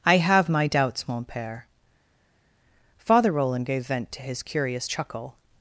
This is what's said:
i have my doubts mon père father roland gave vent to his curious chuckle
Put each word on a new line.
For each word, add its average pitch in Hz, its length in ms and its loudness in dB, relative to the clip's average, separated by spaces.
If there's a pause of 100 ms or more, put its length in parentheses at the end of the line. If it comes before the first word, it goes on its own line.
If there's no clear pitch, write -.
i 175 140 6
have 180 320 4
my 151 160 2
doubts 139 460 0
mon 123 160 -6
père 113 380 -10 (1300)
father 226 360 4
roland 127 340 0
gave 131 200 -2
vent 127 260 -4
to - 100 -14
his 131 200 -8
curious 127 460 -4
chuckle 123 500 -8 (240)